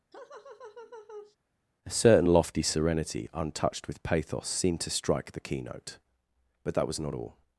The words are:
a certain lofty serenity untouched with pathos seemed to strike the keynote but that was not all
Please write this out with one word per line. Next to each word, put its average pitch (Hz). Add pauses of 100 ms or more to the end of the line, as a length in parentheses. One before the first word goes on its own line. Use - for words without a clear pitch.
(1800)
a -
certain 95
lofty 85
serenity 78
untouched -
with -
pathos -
seemed 85
to -
strike -
the -
keynote - (640)
but 82
that 71
was 78
not 73
all 58 (180)